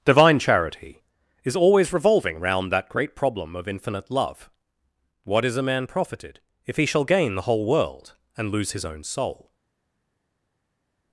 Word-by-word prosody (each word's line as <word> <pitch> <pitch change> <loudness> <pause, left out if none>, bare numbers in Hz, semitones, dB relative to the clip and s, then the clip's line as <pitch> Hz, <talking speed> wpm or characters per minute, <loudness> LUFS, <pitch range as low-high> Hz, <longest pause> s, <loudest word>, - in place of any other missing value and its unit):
Divine 150 +1 +8
Charity - - 0 0.4
is - - -3
always 185 0 +5
revolving 180 - +3
round 95 +1 -1
that 95 0 0
great 145 - -3
problem 95 - -3
of 90 +1 -10
infinite 100 0 -7
love. - - -4 0.8
"What 110 +5 +1
is 125 0 -1
a 135 - -1
man 130 -1 -1
profited, - - -7 0.3
if 125 - -8
he 155 -2 +3
shall 145 +3 +2
gain 160 - +2
the 95 - -6
whole 110 -3 0
world, - - -1 0.2
and 110 - -5
lose 105 -1 -2
his 100 -5 -7
own 80 -2 -11
soul?" - - -6
115 Hz, 155 wpm, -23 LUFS, 95-150 Hz, 0.8 s, Divine